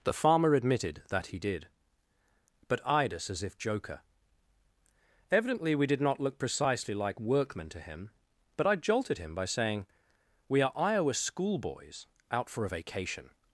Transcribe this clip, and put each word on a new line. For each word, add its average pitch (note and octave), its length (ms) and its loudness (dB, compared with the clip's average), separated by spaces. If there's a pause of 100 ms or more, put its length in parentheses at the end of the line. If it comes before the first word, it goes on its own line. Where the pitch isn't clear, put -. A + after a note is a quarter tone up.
The - 100 0
farmer D#3+ 420 6
admitted A#2+ 540 0
that F#2 180 0
he F#2 120 -8
did, F2+ 280 -4 (1000)
but B2 180 0
eyed C#3 280 2
us - 160 -8
as F#2+ 140 -4
if G2 140 -8
joker. G#2 440 -4 (1300)
Evidently G#3 460 2
we C#3+ 120 4
did C#3 140 2
not C#3+ 180 2
look C#3 200 -2
precisely - 540 0
like G2+ 260 -2
workmen A#2 500 0
to E2+ 100 -12
him, E2 300 -12 (480)
but G3+ 80 0
I G3+ 100 4
jolted G#3+ 420 0
him E2 180 -10
by F#2 100 -2
saying, G#2+ 400 0 (640)
"We C#3 120 4
are C3 140 2
Iowa F3 380 2
schoolboys G2 920 -4 (240)
out A#2+ 180 -2
for A2+ 160 -2
a F#2+ 40 -4
vacation. E2+ 640 -8 (220)